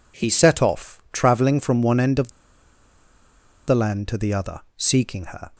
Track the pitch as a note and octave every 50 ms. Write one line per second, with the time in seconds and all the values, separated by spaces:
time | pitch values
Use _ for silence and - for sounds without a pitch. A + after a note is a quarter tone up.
0 | _ _ _ - - A2+ - - D#3+ E3 D3 - C3 G#2 E2+ - - - - -
1 | _ _ - - - B2+ B2 A2+ C3 C3+ C#3+ C#3+ - - B2+ A#2+ A#2 A#2 A#2+ B2
2 | B2+ C3+ C3+ C#3 C3 - _ _ _ _ _ _ _ _ _ _ _ _ _ _
3 | _ _ _ _ _ _ _ _ _ _ _ _ _ - C3 A#2+ A2+ G#2+ G#2 G2+
4 | G2+ - A#2 G2+ A2 G#2 G2+ G2 F#2+ F#2 E2+ - - _ _ - - - - C3
5 | A#2+ - - G2 E2+ - - - - - -